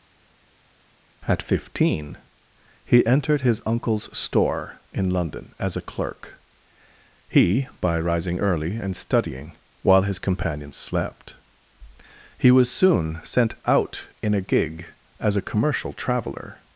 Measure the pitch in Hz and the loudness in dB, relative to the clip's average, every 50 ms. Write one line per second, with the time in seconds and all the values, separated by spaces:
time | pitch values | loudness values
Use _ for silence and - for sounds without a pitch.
0 | _ _ _ _ _ _ _ _ _ _ _ _ _ _ _ _ _ _ _ _ | _ _ _ _ _ _ _ _ _ _ _ _ _ _ _ _ _ _ _ _
1 | _ _ _ _ - - 95 - - - 104 87 - - _ - 156 170 113 78 | _ _ _ _ -2 -2 -2 -2 0 -2 -2 -2 -2 -6 _ 0 2 2 2 -2
2 | 76 73 76 - - _ _ _ _ _ _ _ _ _ _ _ _ - 127 120 | -6 -10 -12 -16 -18 _ _ _ _ _ _ _ _ _ _ _ _ 4 4 4
3 | - 113 123 147 135 - 151 139 131 127 113 107 - 110 113 117 - 120 110 107 | 6 4 2 2 2 0 -2 0 2 0 0 0 -2 -2 -2 -2 0 -2 -2 -2
4 | - - - - - - - 113 92 71 78 80 78 - - - _ _ - - | -4 -6 -6 -6 -6 0 2 2 2 2 0 -4 -6 -10 -14 -20 _ _ -4 -2
5 | 95 92 92 90 87 80 - 58 - - - _ - 95 - 92 - - - - | 0 0 0 0 0 -2 -4 -8 -12 -14 -8 _ -4 -4 -4 -4 -8 -6 -6 -4
6 | 85 60 - _ - - - _ _ _ _ _ _ _ _ _ _ _ _ _ | -4 -4 -6 _ -18 -20 -20 _ _ _ _ _ _ _ _ _ _ _ _ _
7 | _ _ _ _ _ - - 143 113 87 95 127 135 - - - - 87 85 82 | _ _ _ _ _ 2 4 4 4 6 2 0 -2 -4 -8 -2 -2 0 0 0
8 | 82 85 85 85 87 90 87 - - 101 90 78 78 82 104 117 - 98 90 - | 0 0 0 0 0 -2 -2 0 0 0 0 0 -2 -4 -4 -4 -4 -4 -6 -6
9 | - _ - 120 104 85 65 65 73 82 - _ _ _ _ _ - 98 95 95 | -4 _ 0 0 0 0 -8 -8 -10 -12 -16 _ _ _ _ _ 4 4 4 6
10 | 95 98 95 - - 101 90 - - 82 76 73 73 71 - - - - 92 85 | 4 2 -4 -2 -2 -2 -2 0 -2 -4 -4 -4 -8 -10 -10 -10 -8 -2 -2 -2
11 | 87 - - _ - - - - _ _ _ _ _ _ _ _ - - - - | -2 -2 -8 _ -20 -20 -20 -20 _ _ _ _ _ _ _ _ -20 -20 -20 -20
12 | - - - - - - _ - - 127 127 127 123 - - - 185 190 156 92 | -20 -20 -20 -20 -20 -20 _ 2 4 6 6 6 4 4 2 2 4 4 4 4
13 | 80 80 80 78 - - - 127 117 110 - _ _ - 135 135 85 - - - | 0 -2 -4 -6 -8 -2 0 0 0 0 -2 _ _ 0 0 0 0 -2 -8 -14
14 | - - _ _ - 107 104 101 95 - 131 120 85 76 80 80 85 - - _ | -16 -16 _ _ -2 0 0 0 0 0 0 0 0 0 -4 -10 -14 -16 -18 _
15 | _ _ _ _ - 107 101 101 - - - 107 127 151 131 - - 69 - - | _ _ _ _ -2 0 0 0 -2 0 -2 0 0 0 -2 -2 -6 -6 -8 -6
16 | - - 123 123 117 - - - - - - - _ _ _ | -4 -2 -2 -2 -2 -6 -8 -8 -12 -14 -16 -18 _ _ _